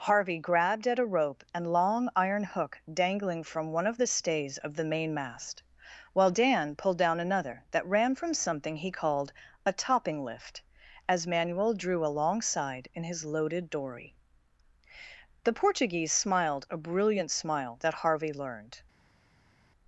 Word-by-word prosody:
Harvey 200 -5 +4
grabbed 175 +7 +2
at 245 0 +2
a 250 - +3
rope 155 - 0
and 175 -1 -3
long 205 +8 +3
iron 195 +2 +3
hook 170 -6 -5
dangling 180 -1 0
from 160 0 -5
one 170 +4 0
of 230 +3 -1
the 245 - +3
stays 150 -9 0
of 150 - -8
the 165 - -2
mainmast, 155 -5 -4 0.5
while 190 0 +6
Dan 230 - +3
pulled 190 +4 0
down 170 -2 +3
another 185 +1 -2
that - - +1
ran 225 +7 +3
from 335 +5 -4
something 160 - -1
he 185 +4 -5
called 145 -4 -1 0.3
a 195 - +4
"topping 190 - 0
lift," - - -11 0.5
as 180 -2 +2
Manuel 175 +6 +1
drew 180 -4 -1
alongside 150 - -1
in 170 - -8
his 165 -1 -6
loaded 160 +2 -3
dory. 135 - -7 1.3
The 235 - +2
Portuguese 225 - +2
smiled 165 -9 +2
a 175 - -6
brilliant 185 +2 +1
smile 140 -8 -2
that 160 -1 +1
Harvey 160 -2 0
learned 125 -5 -10
170 Hz, 150 wpm, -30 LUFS, 155-195 Hz, 1.3 s, while